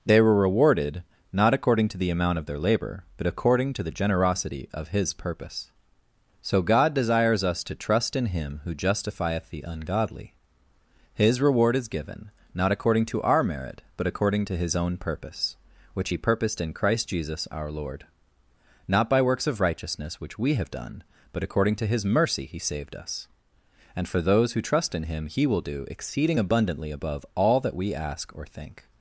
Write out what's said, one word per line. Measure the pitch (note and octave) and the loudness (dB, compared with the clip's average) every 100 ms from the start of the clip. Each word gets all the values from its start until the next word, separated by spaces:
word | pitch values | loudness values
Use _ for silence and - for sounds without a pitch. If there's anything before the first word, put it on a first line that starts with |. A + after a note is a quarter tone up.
They | - A2 | 8 8
were | A2 | 8
rewarded, | G#2 F#2+ G2+ D3+ G2 D2 E2 - _ _ | 6 4 4 4 4 0 -6 -14 _ _
not | F#2+ A2 | 2 4
according | C3 - A2+ G#2+ | 4 2 2 2
to | F2+ | 0
the | F2+ | -2
amount | F2 F2 E2+ | 2 0 0
of | D2+ | -4
their | D2 | -2
labor, | F2 A2 G#1 - - - | 0 0 -2 -10 -16 -4
but | F2 | -4
according | - A#2+ B2 C3+ | 0 2 2 0
to | B2+ | -4
the | E2 | -8
generosity | - G2+ F#2 F#2 - - C2+ - | -4 -2 2 2 0 -6 -10 -10
of | - D#2 | -12 -4
his | G2+ F#2 | -2 -2
purpose. | - F2 E2 - - - _ _ _ _ _ _ _ | -4 -8 -8 -10 -12 -14 _ _ _ _ _ _ _
So | - G2 | 0 0
God | E2+ A2+ D3+ | 4 4 4
desires | C#3 A2+ A2+ A2+ G#2+ | 2 2 2 2 2
us | F#2 F2 | 0 -2
to | - | -8
trust | - - A2 - | -10 0 0 2
in | C3+ A#2 | -4 -2
Him | F2 D2 C#2+ | -2 -4 -6
who | E2+ | -8
justifieth | D#2 F#2 G2+ - - E2+ E2 - | -2 -2 0 -4 -4 -2 -2 -6
the | D#2 | -12
ungodly. | E2+ E2 D#2 G2+ A2 D#2+ - _ _ _ _ _ _ _ _ | -10 -10 -4 -2 -2 -6 -18 _ _ _ _ _ _ _ _
His | - G#2+ B2 | 2 2 6
reward | C#3+ B2 A#2 | 4 6 4
is | B2+ A#2+ | 2 -2
given, | E2 D2 - G#2+ _ _ | -8 -8 -14 -16 _ _
not | F2+ F#2+ | -2 0
according | G2+ A2+ A2 A2+ | 2 2 2 2
to | A2+ | 0
our | - D3+ | 2 2
merit, | A#2 C#2+ C2 - _ | 2 -4 -8 -14 _
but | - F2+ | -4 -4
according | - G2+ G#2 | 0 0 2
to | G2+ F2+ | -2 -2
His | F2 | 0
own | F2 F2 F2+ | 0 0 -2
purpose, | E2+ D2+ - - - - _ _ - | -4 -6 -8 -6 -8 -8 _ _ -10
"which | - F#2 | -6 -2
He | E2+ | 0
purposed | - A2+ A2 - | 2 2 0 -2
in | D#2+ | -6
Christ | - G2+ A2+ - | 0 0 0 -2
Jesus | F2 D2+ D#2 - | -4 -4 -6 -6
our | D#2 D2+ | -6 -6
Lord." | D2+ C#2+ C#2 - _ _ _ _ _ _ _ - | -6 -8 -10 -14 _ _ _ _ _ _ _ 0
"Not | G2 A#2 | 2 4
by | C3+ | 4
works | B2+ B2+ D#3 | 4 2 -2
of | A2 | 2
righteousness | F2+ E2 E2+ - D#2 - | 0 0 -8 -8 -8 -8
which | D2+ - | -12 -2
we | B2+ | 0
have | C#3 D#2 | 0 -2
done, | B1+ A#1+ - - _ _ | -6 -10 -14 -18 _ _
but | - | -6
according | F#2 - G2 G#2+ | -2 2 2 2
to | G#2+ | 0
His | A#2 G2 | 0 2
mercy | C3 - - C2 | 2 2 -2 -6
He | E2+ | -8
saved | - D2 C#2+ - | -6 -6 -8 -12
us."'' | - - - _ _ _ _ _ _ | -10 -12 -14 _ _ _ _ _ _
And | - F2+ | -6 -2
for | F#2 | 0
those | E2+ G#2 A#2 | 4 4 4
who | - | 0
trust | - D#3 - E2+ | 0 0 0 -4
in | |
Him | D#2 D#2+ D2+ | -4 -4 -4
He | - C#3+ | 0 2
will | F#2+ | 2
do | D2+ C#2+ - | -2 -8 -8
"exceeding | - - - D#3 D#3 | -12 -8 -2 0 0
abundantly | F#2 A2+ G2+ D2 D#2 | 2 2 2 -2 -6
above | D2 D#2+ D2 - | -6 -6 -6 -6
all | - G2+ C3 | 0 4 4
that | C3 | 0
we | - G2+ | -4 -4
ask | D2+ D#2 C#2+ - | -2 -6 -6 -12
or | - | -12
think." | D#2 - D2+ - _ _ | -14 -12 -14 -16 _ _